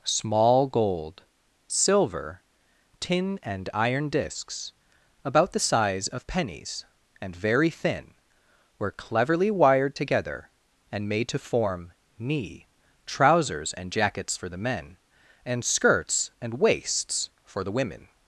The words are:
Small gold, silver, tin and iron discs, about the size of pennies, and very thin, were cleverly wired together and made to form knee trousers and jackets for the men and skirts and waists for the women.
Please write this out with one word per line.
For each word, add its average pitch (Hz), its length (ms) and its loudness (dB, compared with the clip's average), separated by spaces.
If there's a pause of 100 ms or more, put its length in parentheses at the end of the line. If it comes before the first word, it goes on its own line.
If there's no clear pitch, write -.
Small 117 640 4
gold, 98 560 0 (440)
silver, 90 760 0 (580)
tin 190 440 -2
and 95 300 -6
iron 127 360 0
discs, - 640 -6 (500)
about 151 280 4
the 220 80 -2
size 101 480 0
of - 200 -8
pennies, - 580 -6 (360)
and 92 140 -8
very 117 340 2
thin, - 440 -6 (640)
were 101 140 -2
cleverly 165 600 0
wired 139 460 4
together 98 560 -2 (400)
and 104 180 -4
made 107 200 0
to 143 100 -4
form 92 540 -2 (260)
knee 117 480 -6 (400)
trousers 135 680 2
and 92 200 -10
jackets 104 440 -2
for 92 120 -10
the 87 80 -10
men 92 400 -6 (480)
and 123 200 -4
skirts - 760 0
and 117 140 -6
waists - 760 0 (140)
for - 180 -8
the 98 100 -4
women. 104 360 -4 (200)